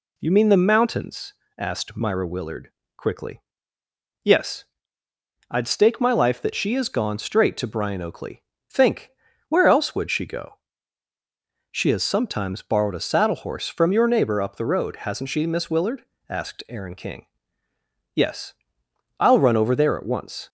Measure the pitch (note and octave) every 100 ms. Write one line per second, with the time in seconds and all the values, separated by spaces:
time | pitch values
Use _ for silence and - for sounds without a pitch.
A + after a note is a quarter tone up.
0 | _ _ D3+ G3 G#3+ F#3+ F#3 A3 A#3 -
1 | - - - _ _ - F#2 F2+ - G#2
2 | A2 F#2+ F2 F2+ D#2+ C#2+ C#2 _ _ _
3 | A2 F2+ A1 - _ _ _ _ _ _
4 | _ _ G3+ F#3 - - - _ _ _
5 | _ _ _ _ _ B2 A#2+ - G#3+ A3+
6 | B3 A3 B2 B2 - - G3 B3+ A#3+ B2+
7 | G#2+ G#2 - G#3+ F3+ - A2+ A2 G#2 G2
8 | E2+ - - - _ _ _ - B3 -
9 | - _ _ _ _ E4 D#4 G#3+ - -
10 | E2 - F#2 A#1+ - - _ _ _ _
11 | _ _ _ _ _ _ _ - D#3+ G#2
12 | - G3+ B3+ - F#2+ F#2+ - G#2+ G#2 F2
13 | - D#3+ A3 E3+ F#2 C#2 - - E3 G#3
14 | A#3 A#3 B2+ G#2 G2 - A#2 F3+ F2+ -
15 | - G2+ C3+ D3+ E3 E3 - D#3+ F#3+ C4+
16 | _ _ _ F#2 - - - A2+ F#2+ F2
17 | G#2 D2 _ _ _ _ _ _ _ _
18 | _ - - - - _ _ _ _ _
19 | _ _ G3+ B3 C3 A2+ A2 B2+ D3+ F2+
20 | G2+ A#2 - - -